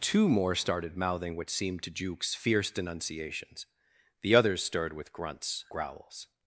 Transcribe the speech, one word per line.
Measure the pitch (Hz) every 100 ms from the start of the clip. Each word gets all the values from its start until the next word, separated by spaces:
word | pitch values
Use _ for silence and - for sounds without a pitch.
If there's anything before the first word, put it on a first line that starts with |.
Two | - 202 208
more | 107 92
started | 90 - 90 82 87
mouthing | 90 90 87
what | 82 85
seemed | - 95 90
to | 90
Jukes | 82 92 85 -
fierce | - 117 107 98
denunciations; | - 90 85 - 78 78 - - - - _ _ _ _ _
the | 98
others | 117 110 90
stirred | - 87 82
with | 76 -
grunts | - 82 - - - -
growls. | 80 73 69 - - - _